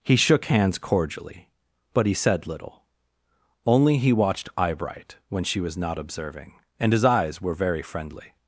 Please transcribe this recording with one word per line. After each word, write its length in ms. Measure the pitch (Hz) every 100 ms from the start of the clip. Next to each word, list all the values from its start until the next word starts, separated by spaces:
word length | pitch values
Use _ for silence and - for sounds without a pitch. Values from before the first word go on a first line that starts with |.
He 120 | -
shook 300 | 127 - 156
hands 360 | - 113 95 -
cordially, 680 | - 98 78 - 80 - _ _ _ _ _
but 120 | 123
he 80 | 104
said 340 | 95 120 90 82
little; 380 | 80 - _ _ _ _ _ _ _ _ _ -
only 300 | 123 147 143
he 160 | 131
watched 340 | 110 98 95 - -
Eyebright 600 | 87 78 - - - - _
when 160 | 98
she 160 | 85 98
was 180 | 87 82
not 220 | 85 80
observing, 540 | 76 - 78 73 76 _ _ _
and 140 | 113
his 100 | 110
eyes 380 | 123 120 80 76
were 120 | 92
very 300 | 82 92 80
friendly. 500 | - 82 78 73 - _